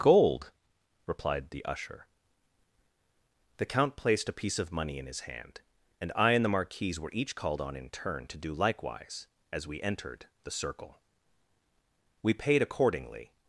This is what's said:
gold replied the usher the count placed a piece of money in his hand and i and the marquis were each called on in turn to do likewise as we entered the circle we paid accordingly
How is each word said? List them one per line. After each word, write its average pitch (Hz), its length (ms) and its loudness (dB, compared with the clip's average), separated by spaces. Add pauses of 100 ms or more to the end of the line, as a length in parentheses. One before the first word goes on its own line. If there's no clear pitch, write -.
gold 135 500 8 (540)
replied 69 440 -2
the - 160 -8
usher - 420 -8 (1500)
the 104 80 0
count 135 320 2
placed 110 320 2
a - 100 -12
piece 101 180 -2
of 85 140 -2
money 78 260 -4
in 67 80 -8
his 64 160 -10
hand - 380 -14 (400)
and 87 160 -4
i 113 160 6
and 120 100 4
the 104 140 2
marquis 92 420 -2
were 78 140 -8
each 120 240 -4
called 76 240 -2
on 69 160 -4
in 64 140 -10
turn 78 380 -6
to - 100 -12
do 78 160 -6
likewise 76 720 -4 (240)
as 78 160 -6
we 73 140 -10
entered 98 460 -6 (160)
the - 80 -10
circle - 500 -8 (1200)
we 110 100 4
paid 143 300 4
accordingly 67 720 0 (140)